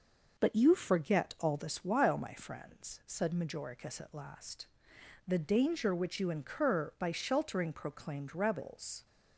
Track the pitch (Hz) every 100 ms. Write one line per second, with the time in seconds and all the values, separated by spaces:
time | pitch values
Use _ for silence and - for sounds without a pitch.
0 | _ _ _ _ 214 214 269 370 - 175
1 | 151 196 - - 160 147 160 - 180 160
2 | - 143 127 - - - - - - -
3 | - - 170 175 160 160 139 123 123 -
4 | - 151 139 - - - - _ _ -
5 | - - - 180 151 214 277 330 214 175
6 | 180 - 190 156 - - 294 180 147 _
7 | 180 170 - 269 311 190 165 - 151 -
8 | - 143 139 165 208 180 - - - -
9 | _ _ _